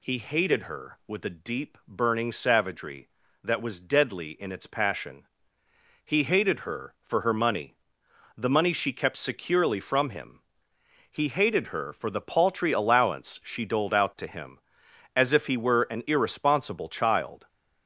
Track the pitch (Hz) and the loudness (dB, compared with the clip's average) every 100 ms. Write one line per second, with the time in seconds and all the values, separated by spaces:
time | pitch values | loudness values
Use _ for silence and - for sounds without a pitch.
0 | - 127 104 151 180 127 95 71 65 - | -4 -6 -4 -2 0 0 -2 -10 -12 -18
1 | - 107 104 85 98 123 151 _ - 95 | -10 -8 -8 -10 -8 -6 -6 _ -18 -2
2 | 120 113 117 - 127 113 92 80 78 69 | 0 0 -2 -2 4 4 4 -6 -12 -12
3 | - _ _ _ 101 113 117 92 90 139 | -18 _ _ _ -4 -2 -2 -8 2 2
4 | 139 92 78 78 98 92 - - 104 95 | 2 -2 -8 -8 -8 -8 -10 -2 0 0
5 | - 67 _ _ _ _ _ _ _ _ | -8 -14 _ _ _ _ _ _ _ _
6 | _ 151 139 185 202 175 95 73 65 _ | _ 0 4 2 2 0 -4 -8 -10 _
7 | _ 110 113 110 117 95 69 _ _ _ | _ 0 2 2 2 0 -6 _ _ _
8 | _ _ - - 123 143 180 165 139 120 | _ _ -20 -4 2 4 2 0 -4 -2
9 | 135 - - - - 180 160 101 - 135 | -2 -2 -6 -8 0 2 2 0 0 0
10 | 147 90 57 - _ _ _ _ _ _ | 0 -6 -14 -20 _ _ _ _ _ _
11 | _ - 147 147 214 214 117 82 71 - | _ -4 -2 2 2 2 -2 -6 -6 -6
12 | 110 101 - - 185 185 170 107 104 120 | -4 -4 0 2 2 2 -2 0 4 4
13 | 113 69 - - - - 104 110 101 104 | 4 -2 -10 -14 -10 -8 -2 0 2 2
14 | 98 - 90 85 67 67 _ _ _ - | 2 0 -10 -10 -12 -16 _ _ _ -20
15 | - 127 127 143 - 127 120 120 120 113 | -2 2 4 2 2 -2 2 2 2 -4
16 | 131 151 113 - 143 143 - 82 82 - | -2 0 0 0 2 2 -2 -8 -8 0
17 | 117 101 65 - _ _ _ _ | 2 2 0 -12 _ _ _ _